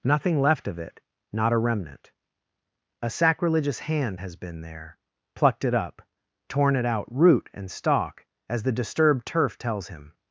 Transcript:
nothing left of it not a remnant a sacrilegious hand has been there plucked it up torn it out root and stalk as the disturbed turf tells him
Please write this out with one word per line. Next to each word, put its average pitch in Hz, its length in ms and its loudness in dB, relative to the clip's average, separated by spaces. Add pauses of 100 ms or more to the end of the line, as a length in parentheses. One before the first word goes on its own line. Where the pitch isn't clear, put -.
nothing 147 380 0
left 147 260 2
of 85 120 -6
it - 200 -10 (340)
not 110 200 2
a 117 40 2
remnant 110 540 -4 (920)
a 117 80 -2
sacrilegious 160 680 0
hand 127 400 -2
has 90 180 -10
been 85 240 -8
there 80 360 -14 (380)
plucked 135 300 2
it 120 100 0
up 92 280 -4 (460)
torn 139 280 2
it 120 80 0
out 117 260 -2
root 139 420 4
and 95 180 -10
stalk 113 540 -2 (240)
as 113 140 -4
the 123 100 -2
disturbed 135 540 2
turf 151 320 -2
tells 104 300 -6
him 76 240 -16 (180)